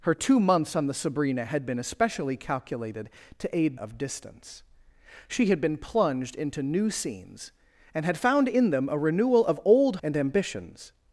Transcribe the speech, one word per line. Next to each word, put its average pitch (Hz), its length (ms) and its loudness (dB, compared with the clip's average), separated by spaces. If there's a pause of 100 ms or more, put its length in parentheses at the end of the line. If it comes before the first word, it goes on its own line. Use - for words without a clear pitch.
Her 160 140 2
two 262 240 4
months 185 360 2
on 151 120 0
the 139 60 -4
Sabrina 135 520 -2
had 139 220 -4
been 123 140 -4
especially 139 580 -4
calculated 113 720 -6 (280)
to - 180 -6
aid 156 220 0
of 110 220 -12
distance. - 640 -12 (680)
She 233 200 2
had 185 120 4
been 156 180 0
plunged 135 580 -2
into 147 260 -6
new 180 280 0
scenes, 98 600 -10 (420)
and 156 120 -4
had 170 120 0
found 262 300 4
in 247 220 4
them 139 200 0
a 151 80 -2
renewal 220 480 2
of 160 180 0
old 240 380 6
and 151 140 -2
ambitions. 135 760 -4 (180)